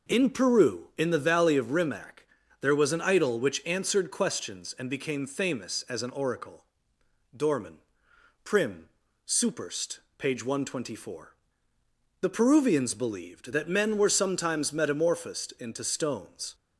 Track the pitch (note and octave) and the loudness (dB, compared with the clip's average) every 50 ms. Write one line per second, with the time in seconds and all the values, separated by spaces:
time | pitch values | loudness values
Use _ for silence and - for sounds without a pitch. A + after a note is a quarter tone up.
0 | _ - G#3+ A#3 C4+ B3 C4 - C4 B3+ A#3+ A3+ E3+ A#2+ F#2 - - - _ - | _ 2 2 4 4 2 2 2 4 6 8 8 6 6 4 -4 -14 -14 _ -2
1 | D#3+ E3+ E3 D3+ C3+ E3 E3+ E3+ E3+ E3 D3+ C#3 A#2+ A2 C#3 F3 F3 D3 A2+ F#2 | 0 2 2 2 2 2 4 4 4 4 4 2 2 0 0 0 0 0 -2 -6
2 | E2+ - - - _ _ _ _ _ _ _ _ - C#3 D3 C#3+ D3 C3 D#3+ E3 | -12 -16 -20 -20 _ _ _ _ _ _ _ _ 0 2 4 4 4 2 2 0
3 | E3+ F3+ G3 F3+ D#3 B2+ A#2 A2+ B2 C#3 C3+ - - E3 F3 F#3+ F#3 - - G3+ | 2 4 4 4 4 2 0 0 0 0 -2 -2 -4 -4 -4 -2 -2 0 0 0
4 | F3+ D3+ - - G3 E3 - - - - G2+ F2+ F2 - - - B2+ B2+ D#3 - | 0 -2 -4 -2 -2 -2 -2 -4 -8 -10 -12 -12 -14 -14 -10 -8 -6 -6 -6 -6
5 | - D#3+ D3 C#3 C#3 C3+ - - G3 F3+ D#3 A2 F#2 E2+ - - - - B2+ A2+ | -6 -6 -4 -4 -6 -6 -4 -2 -2 -2 -2 -4 -6 -8 -8 -8 -6 -6 -6 -6
6 | A#2+ B2 C3 C#3 C#3 C3 A2 - - G2 F2 - _ _ _ _ _ _ _ _ | -6 -6 -4 -4 -2 -2 -4 -4 -10 -16 -16 -20 _ _ _ _ _ _ _ _
7 | _ _ _ _ _ _ - A2 D3 D#3 D3 B2 F#2+ F2 D#2+ - _ _ _ _ | _ _ _ _ _ _ -6 -2 0 0 0 0 -4 -10 -16 -20 _ _ _ _
8 | _ _ _ _ _ _ _ _ _ - - G3+ D#3+ A2+ F#2 E2 E2 _ _ _ | _ _ _ _ _ _ _ _ _ 2 2 2 2 2 -4 -10 -18 _ _ _
9 | _ _ _ _ _ - - - A#3+ A3+ E3 - G2 F2 - - - - - - | _ _ _ _ _ -2 -2 0 0 0 -2 -4 -12 -10 -8 -8 -8 -8 -10 -18
10 | _ _ _ _ - C#3 C3 A#2 A2 B2 C#3 C#3 C3+ - - C3 A2+ - A2 G#2 | _ _ _ _ -2 -2 -2 -2 -2 -2 -2 -2 -2 -4 -6 -8 -8 -8 -10 -12
11 | - A2 F#2 D#2 D2+ - _ _ _ _ _ _ _ _ _ _ _ _ _ _ | -12 -14 -14 -14 -16 -20 _ _ _ _ _ _ _ _ _ _ _ _ _ _
12 | _ _ _ _ - F3+ F#3 - A3+ B3+ D4 D#4 C4 B3+ E3+ C#3+ B2+ A2+ G#2 G#2+ | _ _ _ _ -4 -2 2 4 6 6 6 6 6 6 4 4 2 -2 -2 -4
13 | B2 A#2 G#2 F#2 E2+ F2 F2+ - - B2+ A#2 D3+ D3 E3 F3+ G3+ G#3 A3 G#3+ G3+ | -4 -4 -4 -6 -10 -14 -16 -18 -12 -4 -4 -4 -2 0 0 0 2 2 2 2
14 | G#3 F#3+ - - G3+ F#3+ F#3 E3+ E3+ E3 D#3+ D#3 C#3+ - C#3+ D#3+ D#3 C#3+ C#3+ D3 | 2 4 4 2 2 0 0 -2 -2 -2 -2 0 -2 -2 0 0 0 0 2 2
15 | D#3+ E3+ D#3+ - - A2 F2+ - - - - _ B2 A#2 A2 - A#2 - - - | 2 2 0 -2 -4 -10 -10 -10 -10 -10 -12 _ -12 -10 -8 -6 -4 -4 -2 -2
16 | D#3+ D3 C3 G2+ E2+ E2 _ - - - - _ _ _ _ | -2 -2 -2 -4 -8 -14 _ -12 -12 -12 -12 _ _ _ _